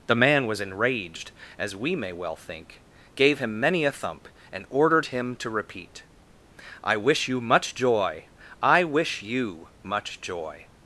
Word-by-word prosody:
The 120 Hz, -, +4 dB
man 135 Hz, +1 st, +5 dB
was 110 Hz, -2 st, -3 dB
enraged, 100 Hz, -2 st, -3 dB, 0.3 s
as 100 Hz, -1 st, -5 dB
we 130 Hz, -, -2 dB
may 95 Hz, -, -6 dB
well 85 Hz, -2 st, -8 dB
think, 80 Hz, -, -16 dB, 0.3 s
gave 140 Hz, +1 st, +6 dB
him 110 Hz, -5 st, -5 dB
many 160 Hz, +4 st, +3 dB
a 140 Hz, -, +3 dB
thump, -, -, -9 dB, 0.2 s
and 95 Hz, +1 st, -10 dB
ordered 160 Hz, +3 st, +4 dB
him 125 Hz, -1 st, -5 dB
to 120 Hz, -, -7 dB
repeat: 105 Hz, -2 st, -8 dB, 0.8 s
"I -, -, +2 dB
wish 105 Hz, +9 st, +2 dB
you 130 Hz, 0 st, -2 dB
much 115 Hz, 0 st, +2 dB
joy! 120 Hz, -4 st, 0 dB, 0.4 s
I 175 Hz, +3 st, +7 dB
wish 155 Hz, -, -1 dB
you 105 Hz, -6 st, -5 dB
much -, -, -5 dB
joy!" -, -, -9 dB
120 Hz, 160 wpm, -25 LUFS, 105-140 Hz, 0.8 s, I